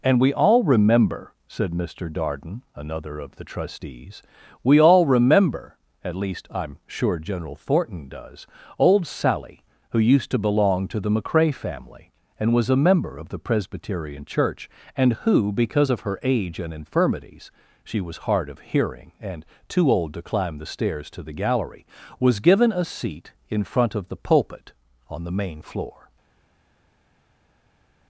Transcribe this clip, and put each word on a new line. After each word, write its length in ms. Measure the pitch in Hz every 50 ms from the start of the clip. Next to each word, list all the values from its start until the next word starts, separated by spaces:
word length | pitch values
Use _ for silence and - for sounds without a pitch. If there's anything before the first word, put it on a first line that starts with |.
| -
"And 160 | 131 131 120
we 140 | 131 135 -
all 300 | - 143 185 226 247 226
remember," 680 | 160 131 107 104 107 117 120 117 92 - - - - _ _ _
said 280 | _ - - 107 90 85
Mister 340 | 87 85 82 - - 87 85
Darden, 520 | 78 85 80 76 71 69 67 80 98 123 _ _ _
another 440 | - 76 76 80 80 78 76 73 76
of 160 | 73 67 _
the 80 | - 85
trustees, 800 | - - 90 80 76 - - - 76 64 60 64 95 - - _ _ _ - - - - _ _
"we 160 | 123 147 151
all 260 | 151 165 185 185 170
remember, 720 | 143 131 120 120 127 151 196 196 151 90 67 58 60 _ _ _ _ _ _ -
at 100 | 92 85
least 320 | 92 101 98 92 - _ -
I'm 280 | - 95 82 76 71 - _
sure 320 | _ - - 131 110 90 82
General 380 | 80 98 98 87 82 73 73
Thornton 500 | - _ - 131 165 175 123 98 82 71
does, 400 | 65 78 65 58 62 64 - - _ - - - - -
old 280 | - 131 175 196 208 170
Sally, 600 | - - - - 135 107 78 64 60 62 _ _ _ _ _ _ _
who 80 | - 113
used 320 | 110 113 135 139 - -
to 80 | - 117
belong 480 | 98 104 104 104 104 98 95 92 95
to 140 | 90 - 107
the 100 | 95 104
McRae 420 | 104 110 - - - 160 165 160 139
family, 600 | - - 92 76 65 62 60 60 - - _ _ _ _ _ _ _
and 140 | 110 113 117
was 160 | 120 113 120
a 80 | 131
member 400 | 131 147 175 196 170 101 73 65
of 100 | 71 87
the 120 | - - 87
Presbyterian 880 | _ - 117 110 95 _ - 82 - - 98 87 78 76 71 69 76
Church, 440 | - - 147 139 98 76 - - - _ - - - _
and 200 | - 131 127 113 - -
who, 260 | 226 220 139 101 104
because 400 | 101 113 120 113 - 147 147 131
of 120 | 127 107
her 180 | - 104 98 -
age 380 | - 131 135 117 95 87 82 -
and 160 | 87 80 80
infirmities 760 | 78 78 _ - 165 185 156 101 73 - - - - - - _ _ _ _ _ _
she 160 | _ - - 104
was 300 | 92 85 82 - - -
hard 220 | 107 92 80 71
of 80 | 71 -
hearing 540 | - - - 143 117 80 64 62 - - _ _
and 280 | 113 101 90 80 80 _ _ _ _
too 240 | _ - 180 175 139
old 220 | 117 95 85 76
to 80 | 76 85
climb 380 | - - - 104 92 87 78 73
the 80 | 78
stairs 420 | - - - 117 101 82 76 73 -
to 140 | - -
the 100 | 78 76
gallery 540 | 76 78 98 117 127 117 85 67 - - _ _ - - - - - _
was 200 | 123 127 117 101
given 320 | 107 165 196 202 240 233
a 140 | 180 175 175
seat 480 | - - - - 101 76 82 _ - _ _ _ _
in 140 | 107 107
front 320 | 98 - - 127 120 110 -
of 140 | 107 92 _
the 80 | 110
pulpit, 560 | - _ - 165 147 - _ - - _ - _ _ _ _ _ _ _ _
on 160 | 78 85 85
the 60 | 85
main 320 | 90 98 101 90 78 78
floor." 480 | - - - 101 78 62 - - - _ _ _ _ _ _ _ _ _ _ _ _ _ _ _ _ _ _ _ _ _ _ _ _ _ _ _ _ _ _ _ _ _ _ _ _ _ _ _ _